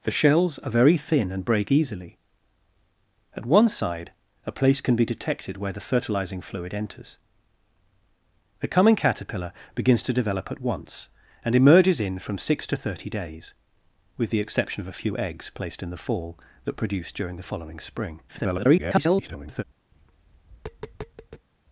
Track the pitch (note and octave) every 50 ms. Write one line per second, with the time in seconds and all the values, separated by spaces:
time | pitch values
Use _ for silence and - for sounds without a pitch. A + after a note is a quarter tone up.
0 | _ A2+ - - - C#3+ D3 E3 F#3 F3 C#3+ - - A#2+ G#2+ A#2 B2 D3 F3 D3+
1 | - - E3 C#3 G#2 F#2 F#2+ F#2+ F2+ - A2+ G#2 G2+ - C3+ D3+ D#3 - G#2+ F#2
2 | F2+ E2+ _ _ _ _ _ _ _ _ _ _ _ _ _ _ _ _ _ _
3 | _ _ _ _ _ _ _ A#2+ A2+ A#2 D3 G3+ A#3 A3 - - - F2 F2 E2+
4 | E2+ - _ _ _ _ _ _ _ - - - C3+ C3+ C#3 - - - B2 A2
5 | A#2 - A2+ - - - D3 - - - F2+ F2+ G2+ G2 F#2 G2+ - - C3 B2
6 | - - G#2+ G2 F#2+ F2+ G2 F#2 - - - F#2+ F2 F2+ G2 G#2 G#2+ G#2 - -
7 | - - - _ _ _ _ _ _ _ _ _ _ _ _ _ _ _ _ _
8 | _ _ _ _ _ _ _ _ _ _ _ _ - - - F3+ G3 A3 A3+ -
9 | - C3 A2+ - G2+ - - F#2+ F2+ F2 - - - - _ - A#2 B2+ B2 A2+
10 | - - A#2 B2 A2 G#2+ G2 G2 - - - - B2 B2+ G2 D#2 - - - -
11 | - _ _ _ _ _ _ _ - A#2 A#2 B2 C3 C#3+ D#3+ F#3 F3 F#3+ E3+ B2+
12 | G#2 F#2+ F#2 F#2 - - G#2 F#2 - - D3+ - - - - - - A2 F2+ -
13 | - - - G#2 F2 D#2+ D#2+ D#2+ - - _ _ _ _ _ _ _ _ _ _
14 | _ _ _ - A#2 G#2 A2+ G#2 G#2 - - - G#2+ - - - F2+ F#2 - -
15 | - A2 G2 - G#2+ F2 D#2+ D#2+ - - _ - G2 E2+ - - F#2+ F2 F2+ -
16 | - - A#2 F2+ E2 E2+ E2 - - - _ - _ - - - A#2 G2 G2+ F#2
17 | E2+ - - - G2 F2 F2+ F2 F2+ - G#2+ F2+ E2 D#2 D#2+ E2 - - _ -
18 | A2 F2 D#2 - _ _ - - A#2+ G2 F2+ F2 G#2+ C3+ D3+ F3+ - D#2+ - F#3
19 | - E3 F#3 G3 - - G2 - C#2+ C#2+ - - G#2+ _ _ _ _ _ _ _
20 | _ _ _ _ _ _ _ _ _ _ - _ _ - - _ - - - -
21 | - _ _ - - _ - - _ _ _ _ _ _